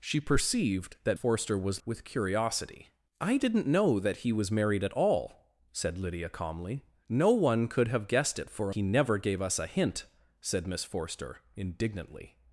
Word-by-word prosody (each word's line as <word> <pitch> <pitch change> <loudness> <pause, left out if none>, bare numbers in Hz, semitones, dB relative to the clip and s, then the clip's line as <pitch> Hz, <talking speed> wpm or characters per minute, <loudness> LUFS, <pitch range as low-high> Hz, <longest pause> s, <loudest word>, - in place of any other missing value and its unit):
She 150 - 0
perceived 140 - +1
that - - +1
Forster 115 -3 0
was 95 0 -3
with 115 -2 -6
curiosity. 110 +3 -2 0.3
"I 260 +6 +2
didn't 230 - +2
know 175 - +5
that 100 +1 -1
he 120 -1 0
was 105 -2 -1
married 105 -2 +2
at 100 - -2
all," - - 0 0.2
said 85 - -2
Lydia 85 -2 -5
calmly. 90 +9 -7 0.2
"No 155 - +5
one 115 - +3
could 120 -2 +2
have 120 -4 -1
guessed 130 +6 +2
it - - -7
for 105 -3 -3
he 100 +1 -3
never 110 +2 +3
gave 95 -1 -1
us 95 -1 +1
a - - -4
hint," - - -1 0.4
said 95 -1 -2
Miss 90 -2 -3
Forster - - -7 0.2
indignantly. 95 - -6
110 Hz, 170 wpm, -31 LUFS, 95-125 Hz, 0.4 s, know